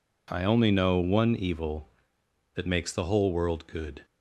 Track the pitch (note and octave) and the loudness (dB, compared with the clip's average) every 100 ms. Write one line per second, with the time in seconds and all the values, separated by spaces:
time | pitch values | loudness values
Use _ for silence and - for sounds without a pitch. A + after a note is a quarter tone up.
0 | _ _ - F2 F#2 A#2 A2 F#2+ F#2 F2+ | _ _ -10 -2 2 4 4 4 4 2
1 | F2 G#2 A#2 A2+ F2+ D#2+ D#2+ D#2 - _ | 2 2 2 0 -2 -4 -4 -6 -10 _
2 | _ _ _ _ _ - F2+ F2 D#2+ - | _ _ _ _ _ -8 -2 -2 -2 -6
3 | F2 G#2 G2 E2+ E2+ E2 - E2 D#2 C#2+ | 0 2 2 0 -2 -4 -6 -10 -10 -12
4 | - _ | -20 _